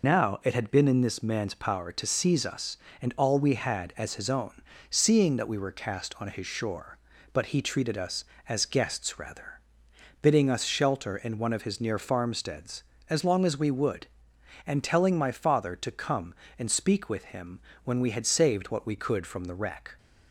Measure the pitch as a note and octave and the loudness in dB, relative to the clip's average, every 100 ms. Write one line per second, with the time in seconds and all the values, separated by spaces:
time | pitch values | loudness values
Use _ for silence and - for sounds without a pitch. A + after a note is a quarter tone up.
0 | C3 F3+ A2 G2+ C3 B2 G#2+ C#3+ C#3+ B2+ | 6 4 4 2 0 0 4 6 6 4
1 | A#2+ - A2 A2 G2+ - - F#2+ F2 - | 2 0 -2 0 -2 -4 -4 -4 -4 -6
2 | A2 - F3+ E3 - - - - - - | -4 0 2 2 0 -6 -10 -10 -18 -8
3 | A#2+ - C3+ C#3+ C#3+ A2+ C3 G2+ E2+ - | -6 0 2 4 4 2 -2 -4 -6 -6
4 | A2 - G2+ C3+ G2+ - - - - - | -6 -4 -2 -2 -4 -14 -20 -20 -4 0
5 | - A3+ F#3 B2+ A2 G#2+ F#2+ - - F#2+ | 4 6 6 2 -2 -4 -4 -6 -6 -6
6 | - - G2 - F2+ - A2+ E2+ - - | -8 -10 -10 -8 -8 -6 -4 -6 -10 -20
7 | _ - - C3 A#2 C#3+ - C#3+ A#2 G#2 | _ -20 -4 -2 0 -2 0 -2 -2 -4
8 | F2+ - - - - A2+ - C3+ A2 - | -6 -8 -10 -20 -6 -4 0 0 0 -4
9 | - - D2+ - - - _ _ - - | -8 -8 -12 -14 -18 -20 _ _ -20 -20
10 | - _ D3+ D3+ C#3 A#2 - - C#3 C3+ | -20 _ 6 6 4 2 -2 2 2 2
11 | G2+ G2 A#2 A2 A#2 A2+ A2 G2 A2+ G#2+ | -4 -6 -6 -2 -2 -2 -4 -4 -2 -2
12 | - B2+ A#2+ A2 - D2+ - - - _ | 0 0 0 -4 -8 -10 -14 -16 -18 _
13 | - D#3 F3+ F#3 F3+ C#3+ D3+ C3 C#3 F2 | -4 -2 2 4 2 2 0 2 0 -2
14 | - - - _ - - - C#3+ - E3+ | -14 -20 -20 _ -20 -14 -4 -2 2 2
15 | F#3+ F3 C3 A#2 D#3+ C3+ F2+ F2+ - - | 4 2 0 0 2 2 0 -6 -8 -8
16 | - B2+ F2 - - - A#2 - - G3 | -4 -4 -4 -14 -20 -8 -2 0 2 2
17 | - G2+ - F#2+ F2 F#2 - - - B2 | 0 -6 -6 -14 -12 -16 -18 -10 -2 0
18 | B2 G#2+ A2+ - D#3+ G2+ - A2 - G#2 | 0 0 0 4 4 4 -2 -4 -4 -6
19 | - G#2+ E2+ F#2+ F2+ F2+ G2+ - - - | -2 -2 -2 -8 -8 -6 -6 -8 -16 -20
20 | _ _ _ | _ _ _